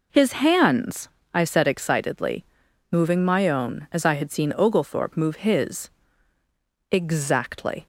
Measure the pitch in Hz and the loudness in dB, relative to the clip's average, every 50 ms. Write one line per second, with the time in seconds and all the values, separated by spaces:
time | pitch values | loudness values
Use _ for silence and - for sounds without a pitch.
0 | _ _ - 285 277 247 - - 254 320 349 370 311 180 131 - - - - - | _ _ 4 4 4 4 0 0 2 4 4 6 6 4 4 2 -2 -6 -10 -12
1 | - - _ _ _ _ - 175 170 156 - 165 147 143 131 - - - 135 113 | -14 -16 _ _ _ _ -2 -2 -2 2 2 2 2 2 0 -2 -2 -2 -2 0
2 | - - - - - 64 58 - - _ _ _ _ _ _ _ _ _ - 170 | 0 -4 -6 -4 -4 -4 -4 -6 -10 _ _ _ _ _ _ _ _ _ 0 0
3 | 170 160 175 180 180 185 180 190 202 175 143 131 120 127 - - 147 _ - 170 | 0 2 0 0 2 0 0 2 2 0 0 0 -2 -4 -6 -10 -12 _ -8 0
4 | - 165 151 143 151 147 - - 151 147 - - 185 226 208 175 147 - - 139 | 0 0 0 0 -4 -6 -4 -2 -2 -2 0 2 2 2 2 0 -2 -2 -4 -4
5 | - - - 165 156 160 151 - - 220 208 147 117 - - - - - _ _ | -4 -4 -2 -2 -2 -2 -4 -4 -2 0 0 0 -2 -4 -6 -12 -14 -14 _ _
6 | _ _ _ _ _ _ _ _ _ _ _ _ _ _ _ _ _ _ - 190 | _ _ _ _ _ _ _ _ _ _ _ _ _ _ _ _ _ _ -2 -2
7 | 170 160 165 156 143 139 143 123 - - - - - - - - - | 0 -2 -2 -2 0 0 0 0 0 -4 -12 -8 -6 -6 -6 -6 -10